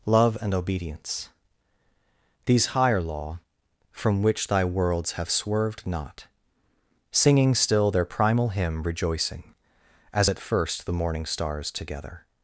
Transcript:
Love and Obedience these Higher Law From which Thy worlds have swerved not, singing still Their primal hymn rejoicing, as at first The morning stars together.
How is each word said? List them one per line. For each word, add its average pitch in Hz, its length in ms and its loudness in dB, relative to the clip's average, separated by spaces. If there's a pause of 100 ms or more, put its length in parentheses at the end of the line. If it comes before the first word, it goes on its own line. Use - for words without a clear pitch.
Love 110 360 4
and 101 120 -2
Obedience 87 760 -4 (1160)
these 123 220 4
Higher 123 340 2
Law 78 380 -6 (520)
From 101 320 0
which 110 240 2
Thy 95 180 2
worlds 87 480 0
have 85 160 -6
swerved 107 560 -2
not, 80 400 -6 (880)
singing 135 420 4
still 104 380 2
Their 92 120 2
primal 113 460 0
hymn 85 340 -2
rejoicing, 82 680 -4 (580)
as 104 180 2
at 95 120 0
first - 460 -2
The 87 80 -2
morning 82 320 -2
stars 76 440 -6
together. 78 560 -10 (180)